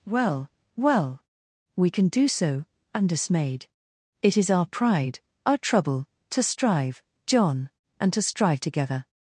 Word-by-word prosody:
Well, 200 - -1 0.3
well! 225 - +1 0.5
We 180 -2 +3
can 190 +1 +2
do 260 +10 +3
so, 155 - 0 0.3
undismayed. 165 - 0 0.5
It 205 0 +4
is 200 -2 +3
our 180 -3 +4
pride, 165 - 0 0.3
our 275 +2 +4
trouble, 145 - 0 0.2
to 255 - +1
strive, 160 - 0 0.2
John, 150 - +2 0.3
and 195 -1 +2
to 215 - +1
strive 180 - +1
together!" 135 -4 -3
180 Hz, 130 wpm, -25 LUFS, 140-215 Hz, 0.5 s, It